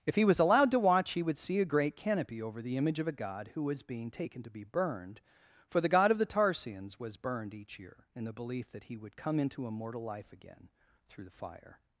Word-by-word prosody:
If - - -2
he 210 +1 +6
was 190 -4 +6
allowed 245 +11 +7
to 255 - +5
watch 185 -3 +5
he 170 - -1
would 160 -3 -2
see 185 +6 0
a 200 - +4
great 150 -3 +1
canopy 170 - -3
over 110 +1 -8
the 125 +2 -5
image 155 +4 0
of 160 0 -3
a 165 - -1
god 105 -4 -9
who 155 - -5
was 145 -2 -4
being 115 -2 -8
taken 130 -1 -9
to 115 - -15
be 110 -2 -13
burned, 105 - -4 0.5
for 175 - +2
the 170 0 +1
god 185 +3 +7
of 225 - +4
the 220 - +2
Tarsians 120 - -1
was 115 -4 -10
burned 115 -5 -6
each 105 0 -14
year 90 -3 -20
in 120 - -9
the 115 0 -7
belief 120 0 -8
that 105 0 -15
he 120 - -11
would 105 -1 -16
come 155 0 -2
into 135 -2 -3
immortal 115 +1 -8
life 105 -2 -10
again - - -22 0.4
through - - -16
the - - -20
fire. - - -15
125 Hz, 245 wpm, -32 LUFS, 110-170 Hz, 0.5 s, allowed